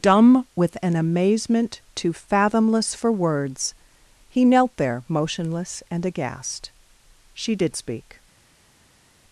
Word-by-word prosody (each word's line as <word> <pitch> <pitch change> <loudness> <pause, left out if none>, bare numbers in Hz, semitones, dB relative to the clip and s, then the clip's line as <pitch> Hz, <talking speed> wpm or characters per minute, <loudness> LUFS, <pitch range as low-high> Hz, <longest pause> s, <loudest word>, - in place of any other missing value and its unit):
Dumb 235 +6 +7
with 175 -2 0
an 180 -2 0
amazement 200 +8 0
too 175 - -2
fathomless 220 +4 +1
for 230 -2 0
words, 150 -9 -2 0.5
he 255 - +1
knelt 255 0 +5
there 125 -4 -2
motionless 165 +2 -4
and 170 +1 -4
aghast. 180 - -7 0.6
She 225 -2 -3
did 175 -6 -2
speak. 120 -3 -10
185 Hz, 110 wpm, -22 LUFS, 165-225 Hz, 0.6 s, Dumb